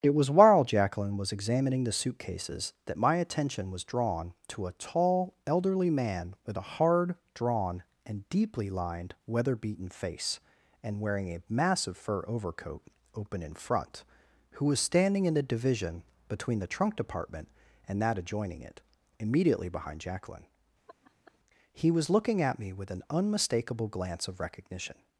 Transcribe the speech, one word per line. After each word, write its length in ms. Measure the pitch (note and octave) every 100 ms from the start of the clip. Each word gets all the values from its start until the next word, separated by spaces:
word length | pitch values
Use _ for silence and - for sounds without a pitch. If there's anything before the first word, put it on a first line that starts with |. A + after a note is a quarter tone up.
It 120 | C#3+
was 160 | D3+ C3+
while 320 | D#3 A3 F#3+
Jacqueline 520 | B2+ G#2 G2 - G2+
was 160 | G2+ G2
examining 520 | G2+ G2+ B2 C3+ C3
the 80 | A#2+
suitcases 800 | - C3 - - - - - - _
that 120 | - D#2
my 200 | C3+ E3+
attention 520 | E3+ - C#3+ - F#2+
was 140 | F#2
drawn 500 | - B2 A#2 E2+ F2 - -
to 180 | -
a 60 | F2+
tall, 640 | - - E3+ F3+ F#3 F#3 _
elderly 460 | - E3+ F#3+ F#3+ F3+
man 420 | D3 A#2 F2+ F2 F#2+
with 140 | - G2
a 200 | G2 -
hard, 400 | E3 F3 F3 F3 _
drawn, 480 | - A#2+ A#2 F#2 F2+ - _
and 240 | - G#2 -
deeply 420 | G3 A3 B2 G2+
lined 420 | F#2 F2 E2+ F2+ - -
weather 280 | A#2 B2+
beaten 340 | A#2 G#2+ G#2+ F2+
face, 500 | - F#2 D2+ - - _ _ _ _
and 200 | A2+ G2+
wearing 280 | G#2 G2+ F#2
a 140 | E2+ -
massive 500 | A2+ F3 F#3 - F2
fur 280 | - G2+ -
overcoat, 540 | A#2 F#2+ - - D2+ - _ _
open 300 | - G#2 F#2+
in 100 | D#2
front, 500 | D#2+ - A#2 - - - - _ _ _
who 120 | -
was 140 | C#3+ C#3
standing 460 | - F3 G3 G3
in 100 | F3+
the 80 | D3+
division 580 | C3+ A#2 C3 A#2 F2+ E2+ - _ _
between 280 | G#2+ - A2+
the 100 | F#2
trunk 280 | - G#3
department 540 | G#3 A#2 F2 - D#2+ - _ - _ -
and 140 | G2
that 160 | A2+ G#2+
adjoining 460 | F2 G#2+ G2+ D#2
it, 180 | - - _ _ _ _
immediately 500 | A2 C#3 F3+ A#2 F2+
behind 320 | D#2 D2+ D#2
Jacqueline. 460 | F2+ F#2 - - - _ _ _ - - _ _ - _ _ _ _
He 200 | - D#3+
was 180 | E3 D3
looking 320 | G#3 A3 G#3
at 160 | C#3 -
me 160 | G2+
with 160 | F#2+ G2
an 140 | F#2 -
unmistakable 760 | E3 G3+ G#3 - A#2 - A#2 A2
glance 400 | F#2+ F#2 E2+ -
of 120 | F2+
recognition. 560 | D#2+ - - F2+ - - _